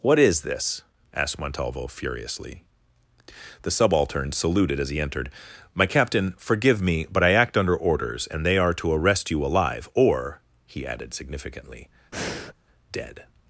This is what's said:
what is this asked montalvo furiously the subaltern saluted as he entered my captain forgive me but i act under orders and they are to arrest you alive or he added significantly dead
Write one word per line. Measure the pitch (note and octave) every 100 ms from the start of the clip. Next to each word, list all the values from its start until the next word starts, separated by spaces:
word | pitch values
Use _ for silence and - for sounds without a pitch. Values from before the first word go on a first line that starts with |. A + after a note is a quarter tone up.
what | A#2+ D3+
is | B2+ D#2+
this | - C2 - - _ _ _
asked | C#2+ C#2+ -
montalvo | C#2+ C2+ B1 B1 B1
furiously | - C2+ A#1+ A1+ - - - _ _ _ _ _ _ - - - -
the | F#2
subaltern | - A2+ E2 C#2+ C#2+ C#2
saluted | C#2+ E2 F#2 F2 C#2+
as | C2+
he | D2
entered | D2 C#2 C2 - - - -
my | F2+ F#2+
captain | D3 A#2+ - F#3+ -
forgive | - A2 B2+ A2
me | F2+ D#2+ D#2
but | F#2
i | F2
act | G#2 A#2+ G#2+
under | F#2 F2
orders | F2 D2+ A#1 A#1+ -
and | D#2+ E2
they | F#2+
are | F2+
to | E2+ E2+
arrest | D#2 F2 G2 -
you | D#2
alive | C#2+ F#2 D2 A#1+ -
or | A#2+ B2+ C2 B1+ - _ _ _
he | - C2
added | A#1 A#1+
significantly | - B1+ C#2 - - - A#1 - _ _ - - - - - _ _ _
dead | - A1+ - - _